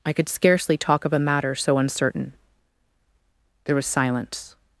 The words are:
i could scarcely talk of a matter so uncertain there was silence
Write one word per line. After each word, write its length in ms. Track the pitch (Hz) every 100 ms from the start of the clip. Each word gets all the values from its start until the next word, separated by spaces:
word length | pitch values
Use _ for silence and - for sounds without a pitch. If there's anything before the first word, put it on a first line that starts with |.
i 80 | 156
could 160 | 151 156
scarcely 480 | - 185 180 - 156
talk 280 | - 147
of 80 | 151
a 60 | 151
matter 360 | 147 143 135
so 220 | 135 - 135
uncertain 560 | 135 - 135 - 135 - _ _ _ _ _ _ _ _ _ _ _ _
there 100 | -
was 100 | 143
silence 680 | 135 147 131 123 - - - _ _ _